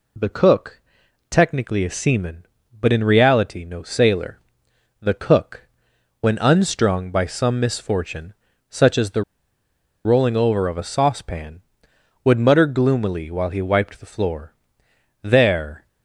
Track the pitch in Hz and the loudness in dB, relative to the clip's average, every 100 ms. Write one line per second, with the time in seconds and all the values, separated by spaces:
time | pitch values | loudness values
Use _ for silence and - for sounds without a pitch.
0 | _ - 104 - 185 123 - _ _ _ | _ -8 -8 2 4 4 -2 _ _ _
1 | _ _ _ - 170 139 117 104 90 - | _ _ _ 0 0 -2 -4 -4 -4 -2
2 | 143 120 85 82 _ _ _ 110 - 117 | -2 -2 -4 -12 _ _ _ -4 0 2
3 | 107 107 127 123 101 90 85 87 - - | 4 6 6 4 0 -8 -14 -14 -10 2
4 | 117 92 82 - _ _ _ _ _ _ | 2 2 -6 -14 _ _ _ _ _ _
5 | 104 95 - 139 - - _ _ _ _ | -6 -6 2 2 2 -20 _ _ _ _
6 | _ _ 113 110 120 175 196 - 110 92 | _ _ -2 0 2 2 0 0 -2 -2
7 | 92 92 90 - 123 123 120 - - 98 | -4 -4 -4 -4 -4 -2 -4 -6 -4 -6
8 | 85 - 87 _ _ _ _ - 131 - | -4 -14 -16 _ _ _ _ 2 2 2
9 | 107 110 104 _ _ _ _ _ _ _ | -4 -4 -6 _ _ _ _ _ _ _
10 | 107 127 127 113 117 104 92 85 - - | 0 2 2 0 0 0 -2 -4 -8 -2
11 | 139 127 - 85 78 82 _ _ _ _ | -2 -2 -10 -10 -12 -18 _ _ _ _
12 | _ _ - 120 120 147 160 131 127 131 | _ _ 0 2 4 4 2 0 0 0
13 | 104 87 80 90 90 98 92 98 104 - | -2 -6 -8 -6 -4 -4 0 0 0 -10
14 | - - 95 78 73 _ _ _ _ _ | -18 -4 -4 -4 -14 _ _ _ _ _
15 | _ _ 104 127 117 87 76 82 _ _ | _ _ 2 4 4 0 -6 -16 _ _